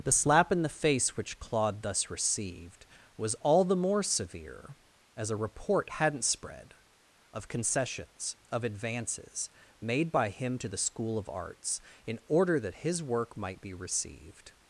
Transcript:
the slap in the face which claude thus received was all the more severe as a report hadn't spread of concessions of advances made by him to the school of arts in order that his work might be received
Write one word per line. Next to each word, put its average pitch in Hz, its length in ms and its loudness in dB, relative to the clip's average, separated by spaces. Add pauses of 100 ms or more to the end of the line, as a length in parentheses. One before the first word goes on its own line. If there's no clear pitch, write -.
the 135 80 2
slap 147 440 6
in 175 100 4
the 151 60 2
face - 480 2
which - 240 -6
claude 107 420 0
thus 101 280 -2
received 87 760 -4 (300)
was 110 200 -2
all 160 280 6
the 185 120 4
more 190 280 2
severe 80 720 -6 (400)
as 113 160 -2
a 107 40 2
report 110 580 0
hadn't 147 340 0
spread - 480 -6 (580)
of - 160 -10
concessions - 880 -4 (160)
of 120 120 -2
advances 113 880 -4 (300)
made 135 320 0
by 120 180 2
him 127 280 -2
to 120 100 -6
the - 100 -4
school 113 400 -2
of 98 120 -4
arts - 500 -6 (260)
in 113 220 -6
order 165 320 4
that 95 160 -4
his 170 260 -2
work 120 360 -2
might 95 240 -6
be 95 120 -10
received - 800 -8 (180)